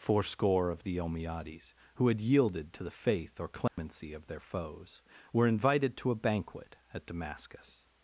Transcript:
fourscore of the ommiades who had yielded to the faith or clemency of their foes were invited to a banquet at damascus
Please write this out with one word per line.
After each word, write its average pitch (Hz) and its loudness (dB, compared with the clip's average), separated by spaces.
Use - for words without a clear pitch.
fourscore 98 2
of 85 -6
the 90 -4
ommiades 82 -6
who 123 4
had 117 4
yielded 107 2
to - -12
the 85 -6
faith 85 -2
or 85 -4
clemency 78 -6
of 78 -12
their 78 -10
foes 82 -8
were 117 6
invited 127 2
to 131 0
a 117 2
banquet - -2
at 87 -10
damascus - -10